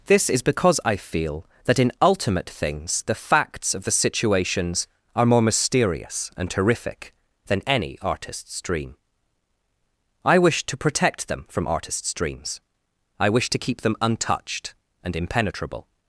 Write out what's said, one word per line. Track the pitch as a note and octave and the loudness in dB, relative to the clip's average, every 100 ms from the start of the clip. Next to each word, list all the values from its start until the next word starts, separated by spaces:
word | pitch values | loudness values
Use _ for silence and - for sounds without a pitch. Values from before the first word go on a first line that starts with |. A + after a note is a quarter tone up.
| - | 4
This | G3 - | 2 4
is | B2+ | 0
because | - - F3+ E3+ | 0 2 2 2
I | A2+ | 0
feel | G2+ - E2 D#2+ D2+ - _ | -2 -4 -4 -4 -6 -12 _
that | - B2+ | 0 4
in | B2 - | 2 4
ultimate | E3+ F#3+ - F2+ - | 4 4 0 -2 -4
things, | - D#2 D2+ D#2+ - | -6 -4 -4 -4 -4
the | - | -2
facts | A2 - D#3 - - - | -6 2 2 2 -6 -6
of | F#2+ | -4
the | A2 | -2
situations | - A#2+ - A2 G2 F2+ - F2 F2+ - _ _ | 0 0 0 2 2 2 -2 -2 -4 -6 _ _
are | - A#2+ | 2 4
more | A#2+ | 6
mysterious | A2 - - C3 G#2+ D2 - - - - | 4 2 0 2 2 -2 -8 -10 -10 -6
and | F#2 | -4
terrific | - G2 A#2 - - - _ _ _ - | 0 2 0 -4 -12 -20 _ _ _ -4
than | G2 - | -4 0
any | C3+ D2+ - | -2 -2 -6
artist's | F#2+ D2+ - - - - | -6 -6 -8 -14 -12 -12
dream. | - E2+ C2 - _ _ _ _ _ _ _ _ _ _ _ _ | -4 -4 -6 -14 _ _ _ _ _ _ _ _ _ _ _ _
I | B2+ F3 | 2 6
wish | F3 - | 6 2
to | - C3+ | -6 -2
protect | D#3 - E3+ - - | -2 0 0 -2 -8
them | C2 - | -8 -6
from | - C#2 | -4 -2
artists' | D#2 - - - | -4 -4 -8 -8
dreams. | - D#2+ C2 C#2 - _ _ _ _ _ _ | -4 -6 -6 -12 -12 _ _ _ _ _ _
I | G#2 | 2
wish | A#2+ - | 2 0
to | C3 | -4
keep | - A#2+ | -4 -2
them | A#2 A2 | -2 0
untouched | A2+ A2+ - F#2 - - - _ _ _ | 0 0 -2 -2 -4 -10 -12 _ _ _
and | F2+ | -8
impenetrable. | E2 E2+ A#2+ G2+ - D2 A#1+ - _ | -6 -2 -2 -2 -4 -8 -10 -14 _